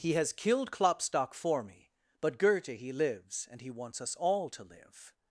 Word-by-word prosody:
He 165 -2 +1
has 160 -2 +2
killed 245 +4 +1
Klopstock 170 -8 +2
for 155 -6 0
me, 95 -3 -20 0.3
but 155 0 -1
Goethe 200 -1 +5
he 125 +2 -8
lives 105 -9 -2
and 120 0 -16
he 130 - -11
wants 120 0 -9
us 120 - -3
all 185 0 +1
to 110 - -12
live. 85 -3 -20
150 Hz, 190 wpm, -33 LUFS, 120-180 Hz, 0.3 s, Goethe